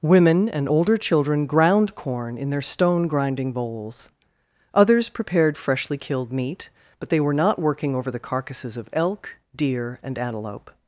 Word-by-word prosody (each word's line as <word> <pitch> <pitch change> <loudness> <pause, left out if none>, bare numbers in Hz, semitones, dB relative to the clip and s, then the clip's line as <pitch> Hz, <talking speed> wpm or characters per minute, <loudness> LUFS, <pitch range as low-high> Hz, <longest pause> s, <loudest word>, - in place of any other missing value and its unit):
Women 175 +4 +6
and 145 -10 -3
older 165 +10 +3
children 150 -6 +1
ground 185 +8 +4
corn 120 -2 -6
in 140 0 -4
their 145 0 -2
stone 170 +4 +1
grinding 135 -3 -1
bowls. 115 -2 -8 0.6
Others 235 +3 +6
prepared 165 -10 +1
freshly 135 +2 -2
killed 130 -3 -5
meat, 130 +6 -5 0.3
but - - -10
they 165 - +2
were 145 -1 +1
not 175 +9 +2
working 150 -4 -1
over 130 0 -4
the 120 - -7
carcasses 130 -2 -6
of 115 -1 -10
elk, 175 +6 -2 0.2
deer, 125 -4 -3
and 130 -2 -8
antelope. 110 -4 -7
145 Hz, 160 wpm, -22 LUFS, 130-170 Hz, 0.6 s, Women